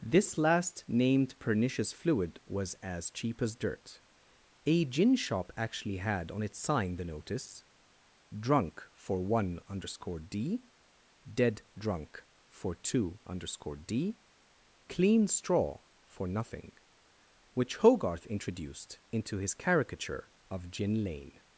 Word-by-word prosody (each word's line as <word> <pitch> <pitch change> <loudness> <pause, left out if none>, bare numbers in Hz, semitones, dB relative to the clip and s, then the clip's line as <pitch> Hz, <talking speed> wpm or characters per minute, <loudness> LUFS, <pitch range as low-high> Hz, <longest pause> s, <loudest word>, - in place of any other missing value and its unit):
This 180 - +5
last 170 +3 +3
named 130 +2 +4
pernicious 110 -1 +1
fluid 130 - 0
was 95 -1 -3
as 85 -2 -5
cheap 115 -1 -4
as 115 -3 -1
dirt. - - -6 0.6
A 165 +3 +5
gin 170 - +5
shop 95 - 0
actually 110 -3 -4
had 95 -4 -2
on 105 - -5
its 105 -1 -5
sign 105 -13 +1
the 90 0 -6
notice, 75 -3 -8 0.7
"Drunk 115 - +2
for 95 -2 -3
one 95 -3 +1
underscore 90 -3 -7
d.; 110 - -4 0.7
dead 115 -1 +3 0.2
drunk 95 -7 -5 0.3
for - - -6
two - - -1
underscore 85 -4 -7
d.; 125 - -2 0.7
clean 210 +4 +6
straw 175 - +2 0.2
for 95 - -7
nothing," 110 +6 -5 0.8
which 125 0 0
Hogarth 210 - +6
introduced 90 -9 -7
into 110 -2 -3
his 95 0 0
caricature 160 -9 0 0.2
of 90 -2 -8
Gin 105 +3 0
Lane. 75 -8 -8
105 Hz, 120 wpm, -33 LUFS, 90-135 Hz, 0.8 s, clean